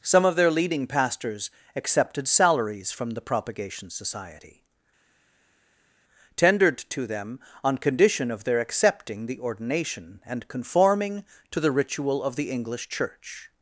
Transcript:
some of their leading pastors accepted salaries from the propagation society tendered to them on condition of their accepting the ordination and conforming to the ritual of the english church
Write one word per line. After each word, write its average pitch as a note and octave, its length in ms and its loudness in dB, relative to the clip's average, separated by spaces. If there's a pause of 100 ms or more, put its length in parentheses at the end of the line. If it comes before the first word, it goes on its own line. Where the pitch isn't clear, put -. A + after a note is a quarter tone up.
some F#3 240 4
of F3+ 100 4
their F3 140 6
leading D#3+ 380 0
pastors B2 640 -2 (240)
accepted C#3 520 0
salaries A2+ 640 2
from A#2 200 -6
the A2+ 100 -6
propagation G2+ 720 -6
society - 720 -10 (1700)
tendered F3+ 420 4 (100)
to C3 180 -6
them G#2+ 320 -8 (240)
on C3+ 140 2
condition C3+ 540 2
of G#2 140 -8
their A#2+ 160 2
accepting A2+ 680 0
the B2+ 120 -8
ordination A2+ 880 -6
and A#2+ 240 -8
conforming G3+ 760 2 (260)
to E3 100 -4
the D3+ 100 2
ritual C#3 520 -2
of C3 140 -4
the D3 140 -4
english A#2+ 380 -6
church - 640 -8 (100)